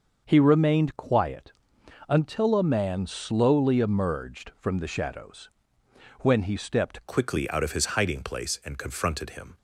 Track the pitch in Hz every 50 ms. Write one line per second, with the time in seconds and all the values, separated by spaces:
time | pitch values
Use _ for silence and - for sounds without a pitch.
0 | _ _ _ _ _ - 156 151 139 143 151 160 160 151 151 160 156 139 - -
1 | - - 123 113 90 73 65 - _ - _ _ _ _ _ _ _ - - -
2 | - - 139 156 151 - - - 220 226 220 202 190 160 127 107 101 95 92 95
3 | 95 - - - - - 110 110 117 127 147 147 135 135 127 123 117 107 104 98
4 | 98 90 78 69 64 64 62 - - - _ _ - 104 92 92 82 78 - -
5 | 80 67 - - 55 50 - - - - _ _ _ _ _ _ _ _ _ -
6 | - - - - - 131 127 113 92 92 101 - - - - 120 - - - -
7 | _ - - - 123 - - 80 69 - - 76 76 73 - - - - - 110
8 | 104 87 73 67 67 - 64 62 62 - - - _ - 71 - - 69 - -
9 | - 87 80 - - - - - - 71 - _